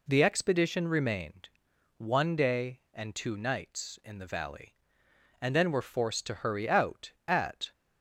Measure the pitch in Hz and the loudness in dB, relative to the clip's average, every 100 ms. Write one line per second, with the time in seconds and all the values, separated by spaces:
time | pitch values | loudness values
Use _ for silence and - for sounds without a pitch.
0 | - 135 180 - - 175 170 190 170 160 | 4 6 6 4 2 2 2 0 0 2
1 | 127 98 80 92 - _ _ _ _ _ | 2 -2 -6 -14 -20 _ _ _ _ _
2 | 113 131 160 160 131 123 127 127 _ - | 0 2 2 2 2 2 -4 -10 _ -10
3 | 110 - 123 104 117 123 - - - - | -8 -6 -6 -4 -2 -4 -6 -10 -10 -14
4 | - 101 92 87 73 71 - _ _ _ | -14 -12 -6 -6 -6 -10 -18 _ _ _
5 | _ _ _ _ 127 143 180 139 - - | _ _ _ _ 0 2 2 0 -2 -2
6 | 113 - - 104 117 104 113 190 104 - | 0 -2 -6 -4 -2 -2 2 2 2 -6
7 | - _ - 175 90 - - _ _ _ | -20 _ -2 0 0 -6 -10 _ _ _